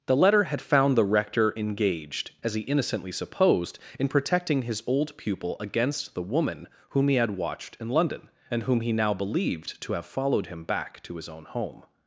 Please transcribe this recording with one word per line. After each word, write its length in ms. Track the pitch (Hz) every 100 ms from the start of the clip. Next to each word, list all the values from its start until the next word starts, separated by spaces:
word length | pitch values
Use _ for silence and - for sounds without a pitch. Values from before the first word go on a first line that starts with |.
| -
The 80 |
letter 300 | 131 180 208
had 180 | 160 139
found 340 | - 143 139 123
the 80 |
rector 480 | 98 104 107 - 107 113
engaged, 760 | 107 104 104 82 76 - - _
as 120 | 117
he 80 | 107
innocently 500 | 110 143 - 107 92
supposed, 680 | - 90 - 190 101 87 - - -
in 80 | 139
protecting 540 | 143 - 180 180 139
his 200 | 120 110 -
old 300 | 135 147 -
pupil 400 | - 95 87 -
against 540 | 104 113 127 143 -
the 100 | -
woman 460 | 90 135 139 76 85 _ _
whom 180 | 139 139
he 60 |
had 160 | 131 117
watched 460 | 92 82 76 - -
in 100 | 113
London, 380 | 139 175 - - _ _
and 140 | 117
whom 200 | 110 120
he 100 | 113
now 200 | 110 107
believed 680 | 95 98 139 190 85 - -
to 120 | -
have 120 | 95 -
followed 400 | - 139 117 92
him 180 | 85
back 380 | 82 98 - -
to 140 | - 85
his 120 | 80
own 180 | 80 80
home. 380 | 120 95 57 - _